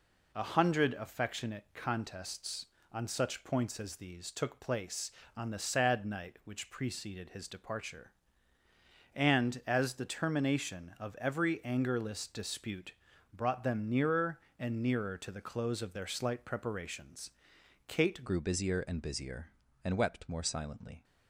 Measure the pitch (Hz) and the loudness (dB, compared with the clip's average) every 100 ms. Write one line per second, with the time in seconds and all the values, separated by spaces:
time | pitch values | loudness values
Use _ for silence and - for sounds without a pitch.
0 | _ _ _ 104 107 160 170 156 147 - | _ _ _ -6 4 6 8 8 4 4
1 | 107 - 120 - 117 104 _ - - 117 | -6 0 0 0 -4 -4 _ -6 0 0
2 | 107 95 98 - - - - _ _ 113 | -2 -8 -8 -8 -8 -8 -10 _ _ -6
3 | 117 - 127 - - 131 113 - 101 - | -4 0 0 0 0 0 0 -2 -8 -8
4 | 92 87 87 - 143 - - 117 90 - | -12 -10 -10 -4 -4 -4 -2 -2 -2 -6
5 | - - - - 113 104 - 135 127 120 | -8 -10 -14 -6 -4 -4 0 4 6 6
6 | 101 98 87 - - 101 - - 127 - | 0 -4 -8 -14 -12 -10 -10 -4 -4 -2
7 | 107 92 87 101 87 92 - 110 - 80 | -8 -8 -10 -10 -10 -12 -6 -6 -6 -12
8 | - _ _ _ _ _ _ _ _ - | -18 _ _ _ _ _ _ _ _ -20
9 | - - 143 135 120 120 117 127 135 127 | -14 2 6 6 4 0 2 4 4 0
10 | 120 - 160 151 139 139 - 90 85 - | -6 -2 0 2 4 2 0 -8 -12 -8
11 | 107 - 135 143 165 165 123 123 127 123 | -10 -2 -2 2 0 0 0 2 2 2
12 | 107 104 - - 98 - 113 95 - - | 0 -6 -8 -6 -6 -6 -4 -6 -8 -18
13 | _ - _ 92 120 123 123 113 107 123 | _ -20 _ 0 0 2 0 0 2 4
14 | 151 165 165 156 _ - 120 113 120 123 | 4 4 2 -2 _ -6 -4 0 2 2
15 | 101 92 - 98 - 120 117 110 107 101 | 0 -4 -8 -8 -6 -2 0 0 -4 -6
16 | 92 - 123 120 - 117 120 101 85 - | -6 0 0 -2 -4 -4 -2 -4 -6 -10
17 | 71 - - _ - - - _ - - | -12 -14 -16 _ -20 -20 -20 _ -4 4
18 | 170 - 127 90 80 90 95 92 - 85 | 4 2 0 2 2 2 2 2 0 -2
19 | 76 71 65 62 82 _ _ _ 92 92 | -2 -4 -6 -8 -10 _ _ _ 0 2
20 | 107 - - 82 80 82 76 73 57 82 | 2 0 -6 -4 -2 -4 -6 -8 -12 -16
21 | _ _ | _ _